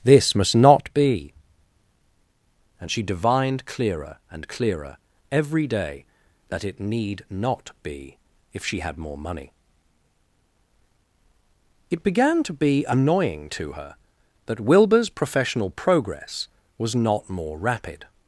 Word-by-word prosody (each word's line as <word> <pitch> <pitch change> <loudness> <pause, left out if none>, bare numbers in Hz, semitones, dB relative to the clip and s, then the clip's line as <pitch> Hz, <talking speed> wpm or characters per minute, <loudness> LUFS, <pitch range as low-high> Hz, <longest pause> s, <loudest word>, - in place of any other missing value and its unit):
This 135 +2 +8
must 100 +2 +2
not 140 +4 +8
be; 120 - +1 1.4
and - - -13
she 115 - -2
divined 130 +7 0
clearer 100 - -5
and 80 -1 -13
clearer 80 - -4 0.3
every 155 +1 +1
day 80 - -5 0.4
that - - -7
it 95 - -8
need 105 0 -5
not 95 -2 -4
be 70 -2 -13 0.3
if - - -10
she - - -3
had - - -7
more 75 -3 -11
money. 75 - -10 2.4
It 175 -1 -3
began 275 - +3
to 185 - -6
be 145 -1 +1
annoying 130 - +1
to - - -7
her - - -14 0.5
that - - -6
Wilbur's 215 - +6
professional 130 - -2
progress - - -1 0.3
was 115 +1 -4
not 110 -3 0
more 80 -4 -8
rapid. 120 +1 -4
115 Hz, 120 wpm, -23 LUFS, 95-145 Hz, 2.4 s, This